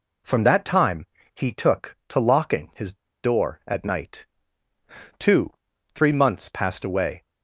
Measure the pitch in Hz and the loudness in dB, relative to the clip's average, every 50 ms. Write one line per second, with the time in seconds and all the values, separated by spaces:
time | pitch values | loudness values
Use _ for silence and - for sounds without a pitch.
0 | _ _ _ _ _ - - 117 107 117 156 202 - - - 190 156 104 87 80 | _ _ _ _ _ -2 0 2 4 4 2 2 0 0 0 2 2 2 -2 -6
1 | - _ _ _ _ _ _ - 139 123 - - - 160 - - - - - _ | -10 _ _ _ _ _ _ -6 -6 -4 -4 0 0 0 0 0 -4 -20 -20 _
2 | _ _ - 139 117 117 127 156 156 _ - 78 76 - _ - 107 92 95 _ | _ _ -2 0 2 4 2 2 2 _ -4 -4 -4 -12 _ -10 -10 -10 -10 _
3 | _ _ _ _ - 120 120 110 87 65 - _ _ - 101 92 - 104 92 80 | _ _ _ _ -2 0 0 0 0 -2 -4 _ _ -8 -8 -6 -4 -4 -4 -4
4 | - _ - - - _ _ _ _ _ _ _ _ _ _ _ _ _ - - | -6 _ -18 -20 -20 _ _ _ _ _ _ _ _ _ _ _ _ _ -20 -20
5 | - - _ _ - 202 202 143 90 - _ _ _ _ _ _ _ _ _ - | -20 -20 _ _ 2 4 4 4 2 -2 _ _ _ _ _ _ _ _ _ 0
6 | 156 147 147 139 139 127 95 - - - - - 104 92 90 - - 98 92 95 | 0 2 4 4 2 2 2 -2 -10 -14 -6 -4 -4 -4 -4 -6 -8 -4 -2 -2
7 | 92 76 76 - _ _ _ _ | -2 -2 -4 -8 _ _ _ _